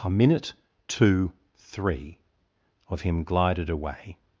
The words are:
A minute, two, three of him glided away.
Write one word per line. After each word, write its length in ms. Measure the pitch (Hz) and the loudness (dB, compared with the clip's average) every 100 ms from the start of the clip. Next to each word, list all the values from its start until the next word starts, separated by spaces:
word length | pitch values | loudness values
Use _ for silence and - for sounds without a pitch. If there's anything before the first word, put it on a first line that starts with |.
A 60 | 95 | 0
minute, 440 | 98 127 160 - - _ _ - | 4 4 4 -2 -18 _ _ -14
two, 460 | - 107 92 92 - _ | 2 4 4 0 -6 _
three 600 | _ - - 98 78 73 - _ _ _ _ _ _ _ | _ -16 -6 -4 -4 -10 -18 _ _ _ _ _ _ _
of 120 | 87 | -6
him 220 | 90 82 | -2 -4
glided 460 | 80 90 90 90 82 | 0 0 0 0 -4
away. 480 | 78 73 71 - - _ _ | -6 -6 -12 -18 -20 _ _